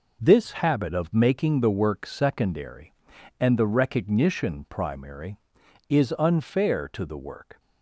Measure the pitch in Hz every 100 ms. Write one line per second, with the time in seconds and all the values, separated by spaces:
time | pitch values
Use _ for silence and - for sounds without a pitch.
0 | _ _ 117 226 - - 165 127 87 87
1 | 82 110 117 131 156 147 117 98 107 98
2 | - - 139 - 104 78 67 64 - _
3 | _ - - _ 127 117 107 113 131 127
4 | 98 104 170 - 110 73 73 - 82 69
5 | 67 71 85 104 _ _ _ _ _ 143
6 | 127 - 160 170 - 190 202 98 71 -
7 | 82 76 69 65 - - _ _